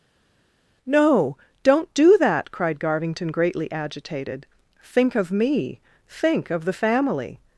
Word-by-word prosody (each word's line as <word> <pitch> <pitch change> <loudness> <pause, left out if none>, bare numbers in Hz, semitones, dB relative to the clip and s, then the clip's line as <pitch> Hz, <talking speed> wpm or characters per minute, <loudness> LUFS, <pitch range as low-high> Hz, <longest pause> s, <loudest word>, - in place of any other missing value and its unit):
"No; 295 +3 +3 0.3
don't 295 +6 +3
do 335 +8 +8
that!" - - 0
cried 165 -5 -3
Garvington, 160 +1 -3
greatly 165 -1 -2
agitated. 145 -3 -9 0.4
"Think 250 0 +1
of 200 -6 -1
me 230 +9 -2 0.3
think 320 - -2
of 170 -1 -4
the 190 - -1
family!" 235 +8 -2
185 Hz, 120 wpm, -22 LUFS, -, 0.4 s, do